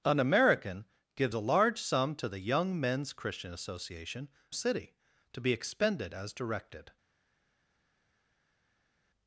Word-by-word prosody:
An 145 0 +4
American 125 - +5 0.3
gives 130 -5 0
a 115 - -2
large 215 - +4
sum 135 +1 +1
to 130 -5 -4
the 100 -1 -9
Young 160 - +1
Men's 130 +1 -1
Christian 95 -8 -7
Association 90 - -8 0.2
city 245 +1 -2 0.4
to 130 - -10
be 125 0 +3
expended 205 - -1
as 100 +2 -8
directed. 115 -6 -7
130 Hz, 115 wpm, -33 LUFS, 105-150 Hz, 0.4 s, American